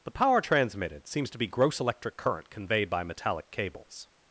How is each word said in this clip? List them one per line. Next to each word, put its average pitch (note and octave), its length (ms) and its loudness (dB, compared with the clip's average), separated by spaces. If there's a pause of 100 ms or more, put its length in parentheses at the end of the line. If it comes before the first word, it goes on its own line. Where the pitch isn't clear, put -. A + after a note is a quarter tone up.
"The - 80 -10
power B3+ 300 4
transmitted G2+ 680 0
seems C#3+ 220 -2
to A#2 80 -16
be A2+ 100 0
gross C3 320 2
electric B2 380 -4
current F2 340 -2
conveyed G#2 380 0
by F2 140 0
metallic E2+ 460 -4
cables. - 600 -8 (220)